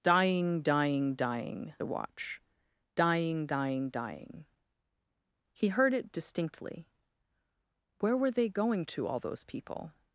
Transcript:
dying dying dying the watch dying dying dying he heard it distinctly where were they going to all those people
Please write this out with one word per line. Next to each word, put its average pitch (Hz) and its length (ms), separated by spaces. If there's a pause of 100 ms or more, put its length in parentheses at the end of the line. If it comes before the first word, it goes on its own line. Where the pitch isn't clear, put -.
dying 180 580
dying 143 540
dying 120 640
the - 80
watch - 560 (520)
dying 165 520
dying 135 440
dying 117 580 (1040)
he - 160
heard 254 260
it - 160
distinctly - 760 (1120)
where 226 160
were 262 140
they 233 180
going 202 380
to - 200
all 127 120
those - 260
people - 480 (220)